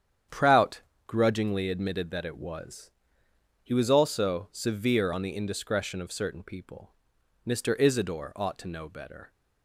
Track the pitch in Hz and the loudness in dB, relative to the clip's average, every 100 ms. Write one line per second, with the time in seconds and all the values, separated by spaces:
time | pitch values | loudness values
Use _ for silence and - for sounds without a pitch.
0 | _ _ _ - 139 135 101 - _ _ | _ _ _ 2 6 8 6 -2 _ _
1 | - 113 113 107 107 98 95 92 98 92 | -6 2 4 4 0 0 -2 -2 -2 -4
2 | 85 90 85 - 78 80 - - - _ | -4 -6 -8 -10 -10 -10 -12 -16 -20 _
3 | _ _ _ _ _ _ - 123 117 139 | _ _ _ _ _ _ -2 0 6 6
4 | 151 - 98 87 92 - 120 107 120 120 | 4 2 0 0 -6 -6 -4 0 2 2
5 | 95 90 95 87 101 98 - 104 - 92 | 2 -2 -4 -6 -6 -6 -2 -4 -2 -10
6 | 87 - 98 - - 92 - - - _ | -10 -6 -6 -6 -14 -14 -14 -20 -20 _
7 | _ _ _ _ - 120 - 117 139 127 | _ _ _ _ -6 -2 0 4 4 4
8 | 92 80 69 - 98 - 92 82 78 78 | -4 -6 -10 -6 -6 -6 -10 -10 -12 -14
9 | 67 - - _ _ _ | -16 -16 -20 _ _ _